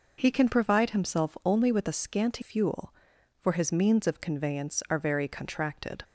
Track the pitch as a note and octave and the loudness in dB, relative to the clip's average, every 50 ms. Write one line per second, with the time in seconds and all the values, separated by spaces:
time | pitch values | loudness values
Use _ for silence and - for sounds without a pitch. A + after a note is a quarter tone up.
0 | _ _ _ - - B3+ - - C4+ A#3+ - A#3+ A3 - G#3 G#3 A#3 - - G3+ | _ _ _ 2 2 2 4 4 2 4 4 2 2 4 2 2 2 2 0 -2
1 | F3 - - E3+ D#3+ D#3+ - - _ F3+ G3+ A3+ A#3+ B3 A#3 G#3 G3 D#3+ D#3 - | -2 0 0 0 0 0 -4 -4 _ 0 2 2 2 2 2 0 -2 -2 -6 -6
2 | - - - G3+ G#3+ B3 - - B3 - - G#3+ G#3+ E3 - - - - _ _ | -8 -6 -4 -2 -2 -2 -4 -6 -16 -6 -2 0 0 0 0 -4 -10 -16 _ _
3 | _ _ _ _ _ _ _ _ _ F#3 E3 E3+ E3 - E3+ E3+ F#3+ G#3+ A3+ A3 | _ _ _ _ _ _ _ _ _ 0 0 2 0 0 2 2 4 4 4 4
4 | - F3 D#3 - - E3+ D3+ C#3 D3+ D3 C#3+ C#3+ C#3+ D3 - - - - E3 D3+ | 2 0 -2 -2 -4 -4 -4 -2 -2 -4 -2 -4 -6 -6 -6 -8 -4 -2 -4 -2
5 | D3 D3+ D3 C#3+ C#3+ C#3 - - D3+ - - - D#3 D3+ - - - - - - | 0 0 0 0 -2 -4 -6 -10 -10 -10 -6 -6 -6 -6 -6 -8 -10 -10 -10 -10
6 | - _ | -12 _